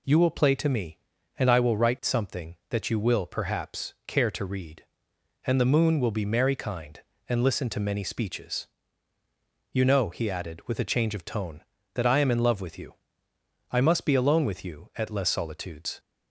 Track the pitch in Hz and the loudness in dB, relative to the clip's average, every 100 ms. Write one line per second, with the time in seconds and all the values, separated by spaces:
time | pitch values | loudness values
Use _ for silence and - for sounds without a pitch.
0 | - 156 175 - 143 139 147 123 85 - | 4 4 4 4 2 4 0 0 -4 -12
1 | _ _ _ - 127 123 120 107 117 127 | _ _ _ 0 4 4 4 4 2 2
2 | - 120 104 90 82 85 _ 110 - 110 | -2 -2 -2 -6 -8 -14 _ -4 0 0
3 | 110 117 87 - 92 101 - - - _ | 2 2 0 -4 -2 -4 -4 -10 -12 _
4 | - - 117 - 95 98 82 80 _ _ | -4 0 0 -2 -4 -4 -8 -14 _ _
5 | _ _ _ _ - 131 123 151 165 160 | _ _ _ _ -2 2 4 4 4 2
6 | 123 107 104 117 135 135 110 90 76 76 | 0 0 0 0 0 0 -4 -6 -10 -18
7 | _ _ - 120 127 - 123 107 101 101 | _ _ -2 2 2 0 -4 -2 -2 -2
8 | 98 - 104 - 80 - - _ _ _ | -4 -4 -6 -6 -10 -10 -12 _ _ _
9 | _ _ _ _ _ _ _ 127 131 139 | _ _ _ _ _ _ _ 0 4 4
10 | 98 - 110 92 82 82 - 117 110 123 | 2 -2 -4 -2 -6 -10 -6 -4 -2 0
11 | 110 101 - 107 90 76 _ _ _ - | -2 -4 -6 -6 -6 -10 _ _ _ -2
12 | 120 139 139 120 120 101 90 - 71 _ | 0 2 2 2 2 0 -6 -10 -14 _
13 | _ _ _ _ _ _ _ 123 139 170 | _ _ _ _ _ _ _ 2 2 2
14 | - 135 131 160 131 92 92 76 95 - | 2 2 4 2 0 -2 -8 -10 -12 -6
15 | 110 104 92 - 80 78 92 78 - - | -4 -2 -2 -2 -6 -8 -10 -10 -10 -12
16 | _ _ _ | _ _ _